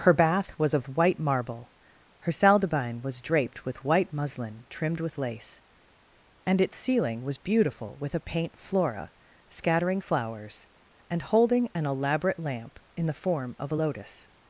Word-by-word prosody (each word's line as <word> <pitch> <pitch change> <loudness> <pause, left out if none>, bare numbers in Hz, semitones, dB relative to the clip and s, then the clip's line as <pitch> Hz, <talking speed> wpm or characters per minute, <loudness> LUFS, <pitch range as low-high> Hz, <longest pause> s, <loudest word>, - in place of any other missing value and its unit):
Her 180 - +8
bath 170 +4 +3
was 155 -2 +2
of 135 -1 -1
white 175 +2 +4
marble; 125 -5 -2 0.5
her 170 - -1
salle 195 +5 +8
de 195 -1 +1
bain 125 -7 -2
was 135 -2 -4
draped 145 -2 0
with 130 +1 -7
white 165 +5 +3
muslin 125 -6 -5
trimmed 165 +1 -3
with 165 -2 -5
lace, 115 -5 -4 0.8
and 190 +1 +2
its 190 - +3
ceiling 230 - +3
was 140 +1 -3
beautiful 195 - 0
with 145 +2 -6
a 170 - 0
paint 165 0 -4
Flora 185 -5 -2 0.4
scattering 175 +3 +1
flowers 115 - -3 0.4
and 170 -1 -2
holding 235 +2 +4
an 165 -3 -2
elaborate 145 +6 0
lamp 130 -7 -7 0.2
in 165 -2 -1
the - - 0
form 145 -6 -3
of 145 +2 -7
a - - +1
lotus. 155 -2 -1
155 Hz, 165 wpm, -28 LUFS, 130-175 Hz, 0.8 s, Her